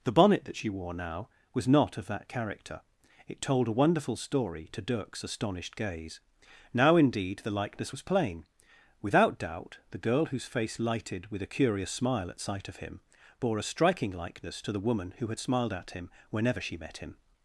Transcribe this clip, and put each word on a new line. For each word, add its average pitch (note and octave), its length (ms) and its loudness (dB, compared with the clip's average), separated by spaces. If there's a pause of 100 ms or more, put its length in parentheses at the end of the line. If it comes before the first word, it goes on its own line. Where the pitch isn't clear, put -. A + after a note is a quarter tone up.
The B2+ 80 0
bonnet F3+ 340 8
that - 100 -10
she - 140 -4
wore F2+ 260 -6
now F2+ 340 -6 (240)
was B2 140 0
not C3 300 6
of A2 100 -8
that G2+ 200 -6
character. G#2+ 540 -8 (460)
It - 140 -12
told B2+ 260 2
a A2 100 0
wonderful D3 380 4
story F2 560 -2
to - 100 -8
Dirk's G#2+ 420 -4
astonished F#2+ 520 -6
gaze. E2+ 440 -8 (540)
Now, C#3 220 6
indeed, A2 480 4
the A2 80 -2
likeness G2+ 420 -4
was C3+ 100 -10
plain; B2 440 0 (560)
without D3+ 380 4
doubt, E2+ 400 -10 (120)
the - 80 -10
girl C3 280 2
whose B2 180 -6
face - 340 -4
lighted A2+ 540 -4
with G2 100 -4
a - 100 -8
curious G#2 380 2
smile B2 400 -2
at - 80 -14
sight G2 300 -6
of - 80 -14
him, D#2+ 240 -12 (400)
bore A2 180 0
a G2+ 40 -4
striking D#3 500 0
likeness F2 500 -10
to - 100 -6
the G2+ 140 -2
woman G2+ 320 -2
who A#2 100 -4
had A2 120 -6
smiled B2 340 -2
at F2 200 -10
him F2+ 180 -8 (200)
whenever A2+ 300 0
she - 160 -8
met D#2+ 220 -14
him! - 180 -12 (280)